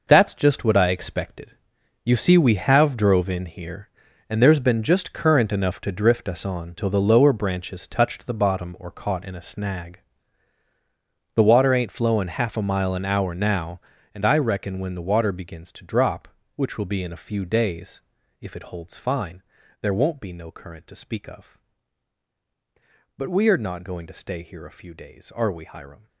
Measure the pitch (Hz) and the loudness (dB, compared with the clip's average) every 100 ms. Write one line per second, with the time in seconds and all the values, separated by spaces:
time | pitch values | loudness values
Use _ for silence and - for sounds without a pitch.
0 | - 151 202 - 143 - 110 98 90 92 | 6 6 6 2 2 2 2 4 4 0
1 | - - 76 - - _ _ _ _ _ | -4 -6 -8 -14 -18 _ _ _ _ _
2 | - 120 - 180 135 101 - 135 151 120 | 0 2 6 6 6 2 4 4 4 2
3 | 104 92 90 90 90 - 85 85 - _ | 4 4 2 -4 -6 -10 -10 -12 -14 _
4 | _ _ _ 110 127 156 127 113 110 185 | _ _ _ 4 6 6 2 0 2 0
5 | - - 160 147 107 101 95 - - 92 | 0 -2 2 2 2 0 0 -2 -6 2
6 | 107 117 - - 98 90 85 82 98 98 | 2 2 -2 -6 -4 -6 -8 -4 0 2
7 | 98 117 143 113 98 90 - 92 - - | 4 6 6 2 -2 -4 -6 -12 -8 -2
8 | 123 - - 110 101 95 87 90 90 - | -2 -2 -8 0 0 0 -6 -10 -14 -8
9 | - 90 92 95 - - 101 95 87 85 | -4 -4 -6 -12 -12 -8 -6 -6 -10 -18
10 | _ _ _ _ _ _ _ _ _ _ | _ _ _ _ _ _ _ _ _ _
11 | _ _ _ - 104 120 135 127 120 - | _ _ _ 4 6 6 4 0 -2 -2
12 | 117 113 90 - 120 - 101 98 95 92 | 0 2 -2 -2 -4 -2 -2 0 0 -2
13 | 98 101 92 87 104 95 82 85 _ _ | -2 0 -2 -2 0 0 -4 -12 _ _
14 | _ 107 104 151 120 98 98 95 95 90 | _ -2 0 2 0 -2 -4 -6 -6 -6
15 | 85 107 110 90 85 85 80 - 87 113 | 0 0 0 -4 -10 -12 -16 -20 -4 0
16 | 131 85 - _ _ - 139 - 98 98 | 0 -2 -12 _ _ -6 -4 -4 -4 -4
17 | 90 87 - 101 90 110 110 85 92 - | -4 -10 -6 -6 0 0 0 -4 -12 -20
18 | _ _ _ _ - - - 87 85 - | _ _ _ _ -14 -14 -12 -12 -14 -8
19 | - 139 87 92 _ _ _ _ 104 98 | -4 -4 -4 -12 _ _ _ _ -2 0
20 | 156 151 95 87 82 - 87 82 - - | 0 -2 -12 -12 -14 -16 -16 -16 -18 -20
21 | - 104 - - _ _ _ _ _ _ | -10 -10 -10 -18 _ _ _ _ _ _
22 | _ _ _ _ _ _ _ _ _ _ | _ _ _ _ _ _ _ _ _ _
23 | _ - 139 185 220 170 101 87 87 87 | _ -8 -2 2 2 2 0 -6 -6 -8
24 | 82 - - 87 85 85 78 - 90 82 | -8 -12 -8 -8 -8 -14 -16 -16 -18 -16
25 | 73 78 - - 110 82 80 80 69 71 | -18 -20 -16 -4 -2 -2 -12 -16 -16 -20
26 | _ _ | _ _